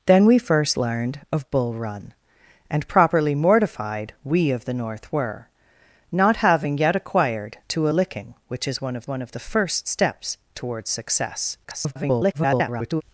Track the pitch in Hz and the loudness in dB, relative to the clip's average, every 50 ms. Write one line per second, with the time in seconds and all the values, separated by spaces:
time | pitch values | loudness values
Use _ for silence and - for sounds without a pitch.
0 | _ - 185 190 202 220 247 240 240 - 165 151 151 - - - 123 117 117 117 | _ 6 6 8 8 8 6 4 4 2 2 2 2 0 -2 -2 -2 -2 -2 -2
1 | 120 120 139 143 - _ - 156 135 _ - 135 123 117 113 113 117 107 104 101 | -4 -4 -6 -8 -8 _ -4 -4 -4 _ -2 0 0 0 -4 -6 -6 -6 -8 -10
2 | 101 - - _ _ _ _ _ _ _ _ _ _ _ - 151 151 - - 196 | -14 -16 -20 _ _ _ _ _ _ _ _ _ _ _ -4 -4 -4 2 6 6
3 | 170 160 - 160 151 147 143 143 156 175 208 226 214 - - - 107 107 107 107 | 6 6 4 2 2 2 0 2 4 4 4 4 4 0 -2 -8 -6 -6 -6 -6
4 | 107 110 - _ _ 135 156 180 170 143 127 120 - 127 123 123 117 113 110 107 | -8 -10 -14 _ _ 0 0 2 2 2 0 -2 -4 -6 -4 -4 -4 -6 -8 -10
5 | - - - 151 131 110 107 - - _ _ _ _ _ _ _ _ _ _ _ | -10 -6 -4 -2 -2 -4 -6 -10 -16 _ _ _ _ _ _ _ _ _ _ _
6 | _ _ - 180 190 208 220 - - 196 170 151 151 147 143 143 156 156 180 190 | _ _ 0 2 2 2 2 4 4 4 4 4 2 -2 0 2 2 2 2 0
7 | _ - - 190 156 127 113 107 104 110 - - _ _ - 160 156 151 147 175 | _ 0 0 0 2 2 -2 -6 -8 -12 -14 -18 _ _ -4 0 0 2 2 2
8 | 185 _ - 104 101 120 - _ _ _ 123 123 - 139 127 - 139 131 123 120 | 0 _ -4 -12 -12 -12 -20 _ _ _ -8 -6 -6 -6 -6 -6 -6 -6 -8 -8
9 | - - 135 131 127 - - - - - - 220 202 165 - - - - - - | -8 -8 -8 -8 -8 -8 -10 -14 -12 -2 0 0 0 0 -4 -6 -6 -8 -2 0
10 | 196 160 - _ - - - _ _ _ _ - - 123 117 110 104 - - - | 0 0 0 _ -12 -12 -12 _ _ _ _ -10 -8 -8 -8 -8 -6 -8 -8 -8
11 | - - - - 120 110 - - - - - _ _ - - - - 147 - 135 | -6 -6 -4 -4 -4 -6 -6 -8 -8 -8 -8 _ _ -16 -12 -8 -8 -8 -6 -4
12 | 151 139 127 117 143 196 - 139 165 - 135 120 - 117 123 117 110 - 165 160 | -2 0 0 2 2 0 0 0 0 0 2 0 0 -2 -2 -6 -4 -4 -4 -6
13 | - _ | -6 _